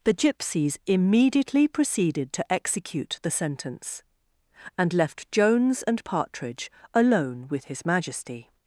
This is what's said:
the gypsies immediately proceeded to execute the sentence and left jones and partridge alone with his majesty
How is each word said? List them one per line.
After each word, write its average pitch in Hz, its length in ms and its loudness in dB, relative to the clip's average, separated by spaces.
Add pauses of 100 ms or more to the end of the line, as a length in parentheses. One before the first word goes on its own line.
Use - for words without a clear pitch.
the 214 120 2
gypsies 160 720 0
immediately 240 800 4
proceeded 170 680 0
to - 220 -4
execute - 720 -6
the 165 80 -2
sentence - 720 -6 (760)
and 180 160 0
left 170 360 0
jones 240 540 2
and 233 220 -2
partridge - 680 -6 (240)
alone 147 540 2
with 143 160 -4
his - 200 -12
majesty 135 640 -4 (200)